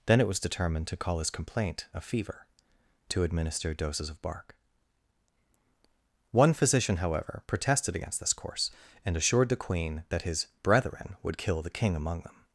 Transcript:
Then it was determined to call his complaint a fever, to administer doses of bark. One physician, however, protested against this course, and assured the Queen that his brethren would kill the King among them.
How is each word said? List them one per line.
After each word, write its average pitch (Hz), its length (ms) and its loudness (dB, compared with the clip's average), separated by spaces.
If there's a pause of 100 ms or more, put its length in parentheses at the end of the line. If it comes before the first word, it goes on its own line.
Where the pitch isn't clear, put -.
Then 117 140 8
it 117 80 4
was 98 120 -2
determined 82 480 0
to 92 100 -6
call 85 220 -2
his 80 100 -2
complaint - 640 -4
a - 80 -6
fever, - 460 -6 (640)
to 90 120 2
administer 80 500 0
doses 76 360 -4
of 73 120 -14
bark. - 340 -10 (1800)
One 143 220 8
physician, 123 420 4
however, 85 500 -4
protested - 500 0
against - 240 -8
this - 140 -2
course, - 380 -6 (340)
and 85 100 2
assured 123 340 4
the 127 60 2
Queen 80 540 -4
that 85 140 -2
his 82 240 -4 (160)
brethren 98 580 2
would 82 180 -4
kill 82 240 0
the 85 80 -6
King 95 260 0
among 82 260 -2
them. - 240 -20 (100)